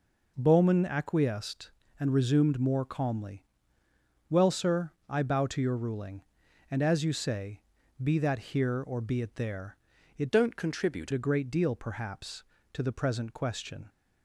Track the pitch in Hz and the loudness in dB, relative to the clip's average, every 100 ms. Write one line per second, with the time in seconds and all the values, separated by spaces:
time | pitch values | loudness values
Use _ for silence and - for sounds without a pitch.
0 | _ _ _ - 135 165 180 180 185 143 | _ _ _ 0 6 6 6 4 2 -2
1 | - 165 135 104 - - - _ _ _ | -2 0 2 0 -8 -14 -18 _ _ _
2 | 139 135 123 147 151 131 131 135 131 - | 2 2 4 4 4 2 0 0 -4 -4
3 | 127 110 101 98 _ _ _ _ _ _ | -4 -4 -6 -12 _ _ _ _ _ _
4 | _ _ _ 160 185 - 185 170 170 _ | _ _ _ 4 4 2 0 0 -2 _
5 | - 139 135 135 135 - 127 123 117 107 | -6 -2 0 0 0 0 0 0 -2 -4
6 | 98 98 _ _ _ _ _ 135 147 165 | -8 -12 _ _ _ _ _ 0 2 2
7 | 156 139 - 104 98 104 _ _ _ - | 0 -2 -4 -4 -6 -12 _ _ _ -4
8 | 131 160 143 131 - 139 127 123 135 123 | 0 2 2 -2 -2 0 0 0 -4 -6
9 | 110 123 113 - 113 95 95 - _ _ | -2 -2 -2 -4 -6 -6 -10 -16 _ _
10 | _ - 143 214 240 - 160 - 180 95 | _ -6 2 4 4 0 -4 0 -2 -2
11 | 78 135 135 143 131 156 165 117 117 104 | -4 -2 0 0 0 0 0 0 -6 -8
12 | 110 98 - - _ _ _ - 131 - | -8 -10 -14 -16 _ _ _ -4 -4 -2
13 | 139 117 113 - 131 - - 101 104 _ | -2 -2 -6 -4 -6 -6 -10 -14 -16 _
14 | _ _ | _ _